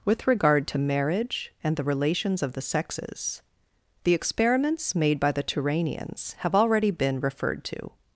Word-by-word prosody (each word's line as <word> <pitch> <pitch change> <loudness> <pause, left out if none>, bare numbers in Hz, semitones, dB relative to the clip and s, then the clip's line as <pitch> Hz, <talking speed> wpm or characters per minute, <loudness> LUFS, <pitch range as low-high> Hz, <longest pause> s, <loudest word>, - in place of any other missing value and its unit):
With 215 +3 +1
regard 150 - +4
to 140 - -2
marriage 140 - -1
and 155 0 +1
the 145 - -3
relations 155 +7 0
of 135 -3 -2
the 135 - -6
sexes - - -4 0.6
the 175 0 +5
experiments 260 - +1
made 150 -3 +2
by 145 +1 +3
the 140 0 -3
Turanians 150 +3 -3
have 175 +2 -1
already 215 0 +5
been 135 -8 -1
referred 135 +1 -3
to. - - -8
155 Hz, 155 wpm, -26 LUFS, 140-210 Hz, 0.6 s, the